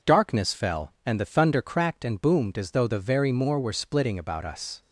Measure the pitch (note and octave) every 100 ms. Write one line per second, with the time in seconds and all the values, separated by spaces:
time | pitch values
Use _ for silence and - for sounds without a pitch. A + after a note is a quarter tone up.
0 | - E3+ G#3+ A2 F#2 - G2+ D#2+ D#2 _
1 | - G#2+ G2+ - D#3+ C#3+ - - E3+ -
2 | B2 G#2 D3 E3+ G#2+ G#2 F#2+ C3 A#2+ G#2+
3 | F#2+ C3+ C#3 B2 C3 D3 A#2+ - - C#3+
4 | B2+ F#2+ D#2+ D#2+ D#2+ - - - _